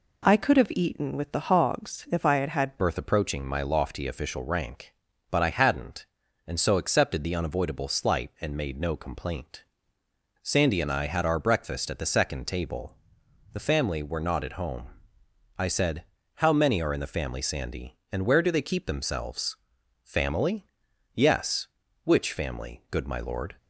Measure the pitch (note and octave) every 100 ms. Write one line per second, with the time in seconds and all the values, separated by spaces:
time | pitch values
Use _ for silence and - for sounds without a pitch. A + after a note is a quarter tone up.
0 | _ _ G3+ G#3 - C#4 A#3 - F3 -
1 | C#3 C#3 D3 D3 - F#3 B2+ - - -
2 | - E3 D#3 C#3+ C#3 D3 C3+ - F2+ -
3 | - G#2 G2 C#2+ C2+ C#2 C#2 D#2 C#2 -
4 | C2+ - D2 C2 B1+ E2+ A#1+ C2 - _
5 | _ _ _ F2 E2 G2+ C3 D2 A#1 -
6 | - _ _ _ - E2 - F#2+ - -
7 | C#3 D#2+ D#2 E2+ E2 F2+ E2+ C2+ C#2 -
8 | A2+ D2+ A#1+ _ D#2+ D2 C#2+ C2+ E2+ D2+
9 | - B1+ F2 D#2 - - _ _ _ _
10 | _ _ _ _ - C#3+ C#3+ F#2 D2+ C#2+
11 | D2 F2 D#2+ D#2+ A2 A2+ - - - C#2
12 | - A2+ F#2+ C2 C2 F#2 E2 B1 - _
13 | _ _ _ _ - G2+ - D#3 A#2 D#2+
14 | D2 D#2+ E2 D#2+ C2 - E2+ B1 C2+ -
15 | - _ _ _ _ - F#2 - F2+ D#2
16 | - _ _ - D#3+ D3+ D3 F#2+ D#2 C#2+
17 | C#2 E2+ C#2 B1 - D2 B1 B1 B1 _
18 | _ F#2+ F#2+ D3 E3+ D#3+ - F3+ - C#2
19 | - - A#1 - - - _ _ _ _
20 | _ E2+ C#2 D2+ D3 G#3+ _ _ _ _
21 | _ - C#3+ - - - - _ _ _
22 | - E3 - - C#2 A#1 A#1 A1+ _ E2
23 | C2+ B1 A#1 A#1+ D#2+ -